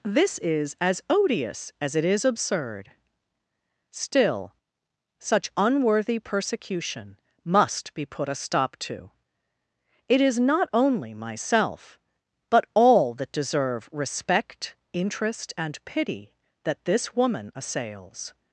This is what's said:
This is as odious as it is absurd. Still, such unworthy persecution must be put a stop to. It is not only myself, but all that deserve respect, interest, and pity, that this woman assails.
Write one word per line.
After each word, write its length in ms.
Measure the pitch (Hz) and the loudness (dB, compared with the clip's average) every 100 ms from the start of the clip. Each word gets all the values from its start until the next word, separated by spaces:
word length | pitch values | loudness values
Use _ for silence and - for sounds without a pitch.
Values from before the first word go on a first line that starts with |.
This 360 | 208 214 392 - | 2 2 2 0
is 360 | 175 156 147 - | -2 0 -2 -2
as 220 | 180 185 - | 0 0 2
odious 600 | 381 381 196 110 - - _ | 2 4 2 -2 -8 -16 _
as 160 | 143 | -2
it 80 | 156 | 0
is 220 | 165 202 | 2 2
absurd. 680 | 262 226 - 185 123 101 98 _ _ _ _ _ _ _ _ _ _ | 0 0 -4 -4 -4 -10 -14 _ _ _ _ _ _ _ _ _ _
Still, 640 | - - 269 202 110 90 _ _ _ _ _ _ _ | -12 0 2 2 0 -8 _ _ _ _ _ _ _
such 320 | - 214 - | -2 -2 0
unworthy 640 | - 208 285 247 214 214 226 | 0 2 2 2 2 0 -4
persecution 1000 | - 202 - 226 - 185 - 131 101 98 _ _ | -2 -4 -4 -8 -6 -6 -6 -10 -14 -20 _ _
must 480 | 165 190 190 - - | 2 4 4 -2 -10
be 120 | - 143 | -10 -10
put 200 | - 139 | -6 -6
a 60 | |
stop 420 | 139 - 160 135 - | -6 0 0 0 -4
to. 320 | - 110 92 _ _ _ _ _ _ _ _ _ _ | -10 -10 -12 _ _ _ _ _ _ _ _ _ _
It 100 | 262 | 4
is 200 | 269 233 | 4 4
not 300 | 247 320 381 | 2 2 2
only 400 | 233 277 240 113 | 2 2 0 -4
myself, 840 | 107 113 110 - 226 156 78 - _ _ _ _ _ _ | -8 -8 -8 0 0 0 -4 -16 _ _ _ _ _ _
but 160 | 233 - | 2 4
all 400 | - 240 226 127 | 6 8 8 4
that 180 | 120 135 | -4 -6
deserve 580 | - 139 151 131 120 - | -4 -2 0 0 -4 -8
respect, 840 | 151 139 - - 185 - - - - _ | -8 -6 -6 0 0 0 -14 -16 -16 _
interest, 600 | 175 190 - 214 233 - | -4 -4 -2 -6 -6 -12
and 220 | - 160 147 | -8 -8 -8
pity, 480 | - 311 311 107 101 _ _ _ | -6 -4 -4 -6 -12 _ _ _
that 220 | - 147 | -6 -4
this 300 | - 214 - | 0 -2 0
woman 360 | 240 254 160 104 | 0 0 0 -8
assails. 840 | 131 - 151 117 101 92 - - _ _ | -12 -8 -6 -8 -12 -16 -16 -16 _ _